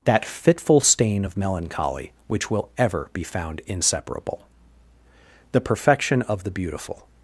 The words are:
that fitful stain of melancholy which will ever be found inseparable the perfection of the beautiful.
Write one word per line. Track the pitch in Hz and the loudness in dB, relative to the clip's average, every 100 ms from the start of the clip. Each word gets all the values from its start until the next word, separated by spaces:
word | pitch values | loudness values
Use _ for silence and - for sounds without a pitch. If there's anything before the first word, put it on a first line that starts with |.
that | - 110 | 4 2
fitful | - - - 165 - 147 | 0 0 2 2 4 6
stain | - - 110 101 | 6 4 2 2
of | 98 101 | -2 -2
melancholy | 98 90 85 - 73 69 69 _ - | -2 -2 -4 -4 -4 -4 -12 _ -6
which | 107 - | -4 -2
will | 104 - - | -4 -4 0
ever | 123 82 69 | 0 0 -6
be | - | -8
found | 80 90 82 78 - | -6 -6 -6 -10 -8
inseparable | 92 - 73 - - - - _ _ _ _ _ _ _ _ _ - _ | -2 -2 -2 -6 -8 -8 -10 _ _ _ _ _ _ _ _ _ -20 _
the | 123 | 0
perfection | - 110 - 139 - 131 | 2 2 4 4 2 0
of | 117 101 | 0 -4
the | 98 | -4
beautiful. | 92 87 73 - - _ _ | -4 -6 -6 -10 -14 _ _